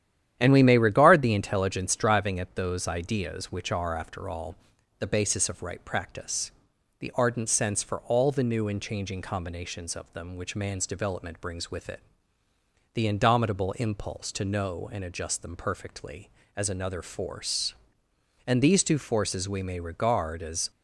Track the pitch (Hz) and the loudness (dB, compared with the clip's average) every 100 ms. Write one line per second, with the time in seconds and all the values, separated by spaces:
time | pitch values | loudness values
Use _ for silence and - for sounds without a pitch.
0 | _ _ _ _ 123 139 131 123 113 104 | _ _ _ _ 6 10 10 8 6 8
1 | 151 180 123 104 - 101 95 95 95 - | 10 8 6 2 0 0 0 0 -2 0
2 | 113 107 101 90 90 - 92 90 90 87 | 4 4 2 -4 -6 -4 -2 -2 -4 -4
3 | 85 110 82 87 - 92 - 90 87 80 | -2 -4 -4 -8 -8 -6 -4 -2 -2 -4
4 | 80 - 95 82 82 90 _ _ _ _ | -6 -10 -8 -8 -8 -12 _ _ _ _
5 | 107 107 104 98 - 101 87 90 - 101 | -2 0 0 0 -2 -4 -10 -10 -4 -4
6 | - - - - - _ _ _ _ _ | -4 -14 -8 -6 -6 _ _ _ _ _
7 | 123 - 120 120 110 - 107 101 - 104 | -6 0 0 0 -2 0 0 -2 -4 -6
8 | - 120 139 139 123 113 104 101 - 104 | 0 2 4 2 0 2 0 -2 -4 -6
9 | 95 95 - 95 85 85 90 - 85 85 | -4 -6 -4 -4 -4 -8 -8 -10 -8 -10
10 | 82 85 85 90 90 104 98 98 - 95 | -10 -12 -10 -10 -6 -4 -4 -4 -6 -4
11 | 104 90 87 80 90 85 - 87 - - | -4 -4 -8 -10 -8 -8 -8 -8 -10 -14
12 | _ _ _ _ _ _ _ _ _ - | _ _ _ _ _ _ _ _ _ -2
13 | 110 104 117 120 110 98 95 - 110 104 | 0 4 4 4 2 0 -2 -2 -4 -4
14 | - - - - 98 101 98 87 95 107 | -8 -10 -10 -6 -2 -2 -2 -6 -8 -10
15 | 92 - 87 - 80 85 - 90 - - | -10 -8 -6 -6 -8 -6 -6 -6 -10 -14
16 | - 73 - _ _ - 98 92 95 90 | -14 -16 -18 _ _ -4 -2 -2 -4 -6
17 | - - 90 - - - - - _ _ | -8 -8 -8 -6 -6 -4 -4 -8 _ _
18 | _ _ _ _ - 127 143 190 - 151 | _ _ _ _ 0 4 6 6 4 0
19 | - 110 98 95 95 98 92 90 85 80 | 2 0 0 -4 -4 -4 -4 -6 -8 -2
20 | 113 117 80 82 80 82 - _ | 0 0 -2 -6 -8 -6 -6 _